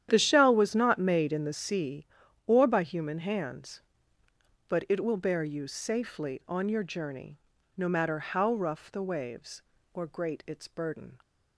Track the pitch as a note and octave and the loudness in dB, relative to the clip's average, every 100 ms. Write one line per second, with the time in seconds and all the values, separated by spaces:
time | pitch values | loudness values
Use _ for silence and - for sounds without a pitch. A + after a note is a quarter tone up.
0 | - A3 - D4+ C4+ A3 G#3 G#3+ A#3+ G#3+ | 4 4 6 8 8 6 4 4 2 4
1 | F#3 E3+ D3+ D3+ D3 D3+ - G3 C#3+ C#3+ | 4 2 2 -2 -4 -6 -4 -2 -2 -8
2 | - _ _ _ - A#3 C4+ A3 E3+ E3+ | -16 _ _ _ 4 6 6 4 0 -4
3 | D3+ D#3 F3+ G#3 C#3 C3+ C3+ - _ _ | -4 -6 -4 -4 -4 -8 -16 -20 _ _
4 | _ _ _ _ _ _ _ E3+ - G3 | _ _ _ _ _ _ _ -2 0 -2
5 | A3+ G#3 F#3+ F3 D3+ D3 C#3 - - A3+ | 0 -2 0 -2 -2 -6 -8 -8 -4 -4
6 | A#3 - D3 C3 - F3+ G3 A3 F3 F3 | -4 -6 -6 -8 -6 -4 -2 -2 -4 -6
7 | D3+ C3+ - D3 _ _ _ - F3+ E3+ | -8 -8 -14 -18 _ _ _ -4 0 2
8 | E3 D#3 - F#3 G#3 A#3 E3+ D3+ - G3+ | 0 -2 -2 0 0 0 -2 -4 -10 -8
9 | F#3+ E3 B2 A#2+ - - _ _ _ F3+ | -4 -4 -6 -10 -14 -18 _ _ _ -10
10 | E3 - E3+ D3 - D3+ - - E3 D3+ | -8 -4 -6 -6 -10 -12 -12 -6 -6 -6
11 | A#2+ B2+ _ _ _ | -14 -20 _ _ _